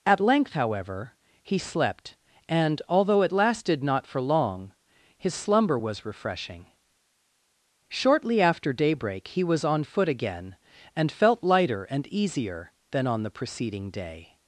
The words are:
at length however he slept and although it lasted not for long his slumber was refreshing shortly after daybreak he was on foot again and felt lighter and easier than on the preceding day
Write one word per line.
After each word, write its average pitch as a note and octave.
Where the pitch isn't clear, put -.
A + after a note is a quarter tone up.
at G3
length B3+
however G#2
he G3
slept -
and D#3+
although G3
it E3+
lasted G3
not C3+
for -
long B2
his -
slumber G#3
was G#2+
refreshing F#2+
shortly B3+
after E3+
daybreak B2
he F#3
was E3
on D3+
foot F#3+
again F#2+
and D#3+
felt A3
lighter F3
and C#3
easier B2
than C3
on A2+
the G#2+
preceding G2+
day E2+